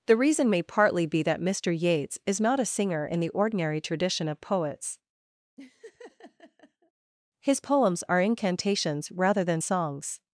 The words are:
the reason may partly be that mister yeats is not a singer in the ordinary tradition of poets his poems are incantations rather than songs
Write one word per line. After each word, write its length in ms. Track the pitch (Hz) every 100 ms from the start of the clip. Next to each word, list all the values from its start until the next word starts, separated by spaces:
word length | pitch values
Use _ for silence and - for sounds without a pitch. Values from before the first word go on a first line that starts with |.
| -
the 100 | 226
reason 320 | 277 311 254
may 140 | 180
partly 420 | 170 - 208 175
be 160 | 160 160
that 180 | 156 156
mister 300 | 175 196 185
yeats 460 | 165 175 160 139 -
is 160 | - 196
not 180 | 220 269
a 60 |
singer 400 | 233 - 202 156
in 160 | 147 170
the 120 | 165
ordinary 500 | - 220 208 160 151
tradition 480 | - 160 180 - 156
of 120 | 147
poets 580 | - 190 151 - - - _ _ _ _ _ - 262 _ 440 _ - _ 302 _ 339 _ - _ _ _ _ _ _ _
his 180 | - 269
poems 460 | - 285 220 175 -
are 120 | 180
incantations 880 | 196 233 196 180 202 202 170 147 -
rather 320 | 175 185 202
than 160 | 175 165
songs 640 | - 185 160 139 - - _